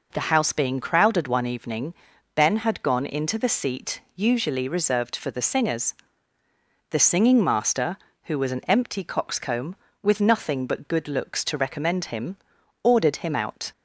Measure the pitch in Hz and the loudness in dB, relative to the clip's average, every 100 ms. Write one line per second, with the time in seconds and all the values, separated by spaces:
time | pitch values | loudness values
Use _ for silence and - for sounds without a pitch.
0 | _ - - 160 156 - 131 131 - 170 | _ -6 2 4 4 0 0 -2 0 4
1 | 208 190 135 123 123 123 - 113 147 - | 4 2 0 0 0 -4 -6 -6 -6 -10
2 | _ _ _ - 151 214 226 - 147 123 | _ _ _ 2 4 4 0 -2 0 0
3 | 139 151 156 220 240 - 135 127 - - | 0 -4 -2 -2 -2 -2 -4 -4 -8 -10
4 | _ - 214 247 165 131 131 175 - 123 | _ -2 0 2 0 -2 -2 -2 0 0
5 | 120 - 135 120 - 262 208 117 - - | 0 -6 -6 -4 -2 0 -2 -2 -6 -8
6 | _ _ _ _ _ _ _ _ _ 151 | _ _ _ _ _ _ _ _ _ 0
7 | - 175 233 254 160 110 - - 131 190 | 2 4 6 6 4 2 0 -2 -2 -4
8 | _ _ - 147 131 127 - 220 247 - | _ _ -6 -2 0 -2 2 0 0 -8
9 | 180 - - - - 120 143 190 _ _ | -4 -4 -4 -8 -4 -4 -4 -12 _ _
10 | 202 208 208 226 - 135 127 139 - 165 | 0 2 4 2 0 -4 -2 -4 -2 -4
11 | 151 139 - - - 139 135 - 160 180 | 0 -4 -4 -6 -6 -2 -2 -2 -2 -2
12 | - 113 131 196 _ _ _ _ 240 240 | -4 -6 -6 -10 _ _ _ _ 2 4
13 | 165 - 165 135 107 _ - _ | 2 0 -4 -2 -4 _ -14 _